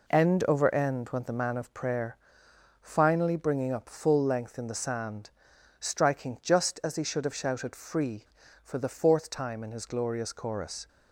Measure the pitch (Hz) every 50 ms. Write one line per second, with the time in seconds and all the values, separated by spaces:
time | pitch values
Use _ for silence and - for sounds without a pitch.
0 | _ _ - 156 160 175 180 185 - - 156 139 147 - - 143 143 139 131 127
1 | 120 - - 127 123 - 117 120 123 123 120 123 117 - _ - - 127 123 120
2 | 117 117 - _ _ _ _ _ _ _ _ _ _ _ _ _ _ - - -
3 | 156 156 165 170 170 170 170 160 - 151 143 135 131 131 131 113 - - - -
4 | - 156 151 147 139 135 131 123 120 - - - 120 113 110 - - 135 127 117
5 | 113 110 107 104 101 - _ _ _ _ _ _ _ _ _ _ - - - -
6 | 165 143 139 - - 131 120 - _ - 170 180 - - - - - 160 - 160
7 | 151 - - 151 139 143 - - - 135 131 123 - 123 - - - - - 165
8 | 147 127 107 104 _ _ _ _ - - - _ _ - - 131 123 127 - -
9 | - 160 160 151 - - - - 135 120 113 110 113 110 113 113 - - 123 123
10 | 120 117 117 117 113 - - - - 117 107 104 85 - - - - _ _ _
11 | _ _